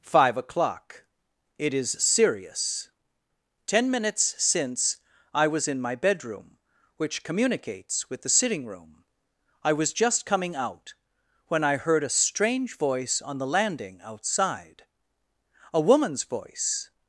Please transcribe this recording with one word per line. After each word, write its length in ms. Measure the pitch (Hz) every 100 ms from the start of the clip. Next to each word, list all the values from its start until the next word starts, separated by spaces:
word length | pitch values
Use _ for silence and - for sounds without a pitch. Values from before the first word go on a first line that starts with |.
"Five 360 | - 165 131 120
o'clock. 680 | - 175 147 87 _ - _ _ _ _ _ -
It 160 | 147
is 180 | 135 123
serious. 960 | - - - 208 107 87 - - - - _ _ _ _ _ _ _
Ten 240 | - 208 254
minutes 460 | 254 214 - - -
since, 600 | - 175 131 127 - - _ _ _
I 140 | 143 156
was 200 | 156 147
in 120 | 135
my 160 | 123
bedroom, 640 | 127 190 185 127 98 90 _ _ _ _ _
which 260 | 156 -
communicates 840 | - 175 254 170 - 95 - - -
with 120 | 131
the 80 | 135
sitting 360 | - 247 180
room. 400 | 120 92 80 78 _ _ _ _ _ _
I 100 | 156
was 200 | 151 156
just 320 | - 233 -
coming 300 | - 196 180
out, 380 | 147 120 90 - - _ _ _ _ _
when 160 | 160
I 120 | 147 139
heard 280 | 160 160
a 60 | 139
strange 680 | - - - 214 254 254 -
voice 440 | 143 131 127 -
on 160 | 143 139
the 80 | 135
landing 540 | 175 214 147 98 92
outside 840 | 107 110 - - 190 113 82 - _ _ _ _ _ _ _ _ -
a 80 | 165
woman's 440 | 156 285 240 131
voice. 680 | - 113 - - - - - _